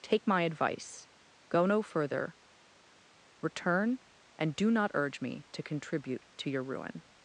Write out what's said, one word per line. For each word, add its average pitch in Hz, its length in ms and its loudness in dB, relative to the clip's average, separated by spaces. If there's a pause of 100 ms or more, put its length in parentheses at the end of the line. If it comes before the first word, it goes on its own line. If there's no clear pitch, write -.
Take - 260 2
my 190 160 4
advice. - 640 -2 (420)
Go 175 160 4
no 208 160 4
further; 143 540 -2 (1040)
return 190 580 2 (380)
and 156 180 0
do 208 140 4
not 214 240 2
urge 143 280 0
me 139 300 -6
to - 100 -8
contribute 139 600 -4 (160)
to - 120 -4
your 135 140 -2
ruin." 131 380 -8 (240)